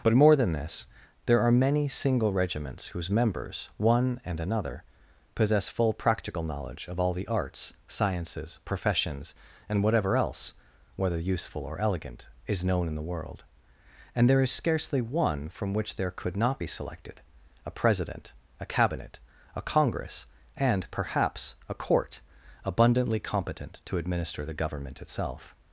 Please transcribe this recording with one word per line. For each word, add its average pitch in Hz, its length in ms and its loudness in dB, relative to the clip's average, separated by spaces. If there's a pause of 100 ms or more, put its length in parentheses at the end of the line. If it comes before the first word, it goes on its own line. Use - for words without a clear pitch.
But 113 100 6
more 147 220 10
than 120 160 2
this, 73 360 -4 (400)
there 120 140 6
are 117 100 4
many 139 360 4
single 123 460 2
regiments 78 540 -2
whose 87 220 -6
members, 101 680 0
one 120 480 2
and 82 140 -2
another, 85 440 -2 (520)
possess 107 340 2
full 113 240 2
practical - 500 -2
knowledge 71 440 -6
of 87 120 -6
all 90 140 2
the 90 140 -6
arts, 90 460 -4 (140)
sciences, 87 800 -4
professions 82 680 -2 (340)
and 101 140 2
whatever 107 340 4
else, 80 360 -2 (420)
whether 90 240 0
useful 85 440 -2
or 78 160 -6
elegant, 87 480 -4 (200)
is 92 180 0
known 90 220 2
in 78 80 -2
the 76 60 -4
world; 78 440 -8 (720)
and 120 120 6
there 135 140 6
is 131 100 2
scarcely 156 500 0
one 113 460 -2
from 98 240 -4
which 104 260 -2
there 95 120 -2
could 90 260 -6
not 117 240 0
be 85 80 -4
selected - 540 -8 (460)
a - 60 -6
President, 98 600 0 (300)
a 85 40 -6
cabinet 85 540 0 (380)
a - 40 -4
congress, - 640 0 (300)
and, 110 340 0
perhaps, - 640 -2 (120)
a - 80 -4
court, - 460 0 (420)
abundantly 117 560 2
competent 78 640 -4
to - 140 -4
administer 85 480 -2
the 78 80 -8
government 71 480 -6
itself... 69 560 -6 (160)